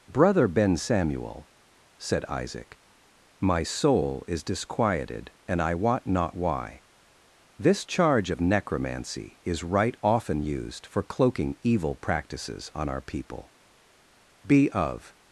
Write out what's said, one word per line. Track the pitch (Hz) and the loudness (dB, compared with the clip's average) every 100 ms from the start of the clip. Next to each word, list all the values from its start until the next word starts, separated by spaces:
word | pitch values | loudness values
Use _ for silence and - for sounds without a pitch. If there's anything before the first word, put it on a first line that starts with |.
| - | -4
"Brother | 123 180 190 117 | 4 6 6 4
Ben | 82 104 85 | 4 4 4
Samuel," | - 110 82 65 58 55 - _ _ _ _ _ | 2 2 2 -2 -6 -12 -18 _ _ _ _ _
said | - 85 | -4 -2
Isaac, | - 69 62 60 - - _ _ _ _ _ _ | -2 -6 -6 -10 -16 -20 _ _ _ _ _ _
"my | 98 87 | 0 0
soul | 78 - 151 113 69 67 - | -2 0 2 4 2 -4 -6
is | 85 | -6
disquieted, | - 92 - - 110 85 62 55 - _ - | -4 -6 -6 -2 0 0 -4 -10 -14 _ -4
and | 87 | -2
I | 82 | 0
wot | 85 113 127 - | 0 0 0 0
not | 90 85 | 0 0
why. | 90 87 69 55 - _ _ _ _ _ _ _ - | -2 -2 -2 -6 -16 _ _ _ _ _ _ _ 0
This | 120 196 | 2 2
charge | - - 165 127 90 | -2 2 4 4 0
of | 85 | 0
necromancy | 87 101 - 71 65 64 60 - 52 _ | 2 2 0 -4 -2 -6 -8 -10 -12 _
is | - 85 | -6 -4
right | 85 98 113 - | 0 2 0 0
often | 104 117 - 76 | 0 0 0 -2
used | 76 69 57 - - | -2 -4 -6 -12 -6
for | 104 | -6
cloaking | - - 127 - 71 69 | -6 2 2 2 -4 -2
evil | 117 113 78 69 | 0 2 0 -4
practices | - 80 - 71 - 50 - - | -4 -4 -4 -10 -10 -12 -10 -6
on | 73 | -4
our | 67 | -4
people." | - 73 - 60 - _ _ _ _ _ _ _ _ _ 98 | -6 -8 -8 -14 -14 _ _ _ _ _ _ _ _ _ 4
"Be | 143 143 | 6 6
of | 101 73 58 - _ _ | 2 -2 -4 -14 _ _